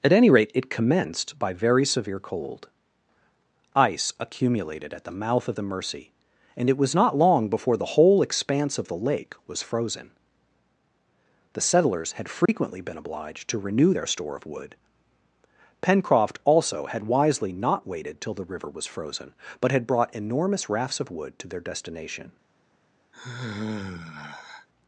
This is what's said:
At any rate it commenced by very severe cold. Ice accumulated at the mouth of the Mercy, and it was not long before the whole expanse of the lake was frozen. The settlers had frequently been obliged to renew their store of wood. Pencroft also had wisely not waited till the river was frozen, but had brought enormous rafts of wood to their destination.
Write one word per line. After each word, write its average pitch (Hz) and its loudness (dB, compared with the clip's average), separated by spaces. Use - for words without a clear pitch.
At 139 6
any 233 10
rate 113 6
it 127 0
commenced 127 0
by 95 -4
very 117 4
severe 101 -4
cold. 73 -10
Ice 110 2
accumulated 87 -4
at - -14
the - -10
mouth 110 -2
of - -4
the 110 -6
Mercy, 95 -8
and 123 2
it 135 2
was 139 2
not 185 4
long 147 4
before 113 2
the - -6
whole 185 8
expanse 143 -2
of 104 -6
the 87 -6
lake 120 -4
was - -8
frozen. - -6
The - -6
settlers 107 2
had - -10
frequently 165 0
been 87 -10
obliged 78 -10
to 117 -2
renew 110 4
their 92 -2
store 76 -6
of - -14
wood. 71 -12
Pencroft 156 4
also 143 2
had 107 -6
wisely 131 2
not 113 -2
waited 78 -8
till 107 -6
the 95 -8
river 85 -10
was 78 -10
frozen, 71 -10
but 123 2
had 123 0
brought 120 2
enormous 135 -2
rafts 117 -2
of 131 -6
wood 76 -10
to - -14
their 85 -8
destination. 82 -12